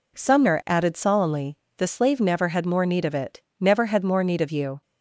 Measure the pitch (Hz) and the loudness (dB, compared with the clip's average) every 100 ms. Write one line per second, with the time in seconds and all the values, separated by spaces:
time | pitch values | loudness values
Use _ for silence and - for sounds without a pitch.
0 | _ - - 285 247 156 - 175 170 165 | _ -8 2 4 4 2 0 0 0 0
1 | 202 208 170 147 139 147 _ - 185 - | 0 2 0 -2 -6 -10 _ -6 -6 0
2 | 254 277 196 175 175 175 175 180 180 175 | 0 2 0 0 -2 -2 -2 0 0 0
3 | 160 143 131 - _ _ 185 208 233 214 | -2 -4 -8 -14 _ _ 2 2 2 0
4 | 185 190 180 175 151 151 139 139 _ _ | 0 0 0 -2 -2 -2 -4 -8 _ _